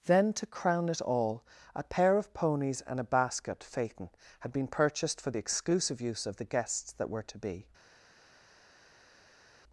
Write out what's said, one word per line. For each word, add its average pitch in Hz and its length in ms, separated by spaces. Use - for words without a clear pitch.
Then, 202 280
to - 120
crown 170 440
it 165 120
all, 117 420
a 147 80
pair 190 340
of - 160
ponies 143 480
and 127 180
a 127 40
basket 123 600
phaeton 110 460
had 120 120
been 135 160
purchased - 540
for 139 100
the 117 80
exclusive 160 640
use 117 260
of 101 120
the 120 60
guests - 500
that - 160
were 110 140
to - 140
be. 98 300